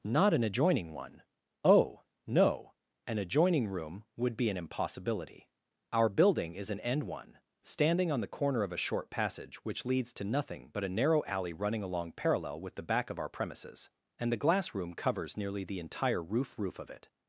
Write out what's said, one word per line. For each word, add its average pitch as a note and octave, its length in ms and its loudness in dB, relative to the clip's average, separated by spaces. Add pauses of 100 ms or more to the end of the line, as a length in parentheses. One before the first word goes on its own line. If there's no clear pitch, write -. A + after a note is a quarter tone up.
"Not D#3 300 4
an B2+ 100 4
adjoining A2 500 2
one?" C2+ 280 -10 (420)
"Oh, D#3 380 6 (240)
no; A#2 480 2 (320)
an A2 140 -2
adjoining C#3 480 2
room F2+ 360 -6 (140)
would A#2+ 180 0
be A#2 140 2
an F#2+ 80 -2
impossibility. F2+ 920 -4 (420)
Our A2+ 160 6
building G2+ 460 4
is G2+ 160 -4
an G2 80 -2
end B2+ 240 0
one, D#2+ 340 -10 (240)
standing E3+ 500 2
on C3+ 80 0
the G2+ 140 -4
corner C3+ 300 0
of F2 80 -2
a E2+ 100 -4
short - 300 -4
passage E2 520 -4
which - 220 -6
leads B2+ 280 0
to - 100 -6
nothing F#2+ 500 -4
but G2+ 100 -2
a F#2+ 60 -2
narrow C#3 360 2
alley F#2 280 -4
running G#2 300 -2
along F2 300 -2
parallel E2 460 0
with F#2 140 -8
the E2+ 160 -10
back A#2+ 220 0
of F2 80 -4
our D#2 100 -4
premises, - 640 -6 (280)
and A#2+ 140 0
the A2+ 80 -2
glass F3 340 2
room F2 200 -4
covers F#2+ 420 -2
nearly G2 300 -2
the F#2 140 -4
entire F2+ 440 0
roof A2 340 -2
roof G2 200 -4
of D2 120 -10
it. - 200 -16 (180)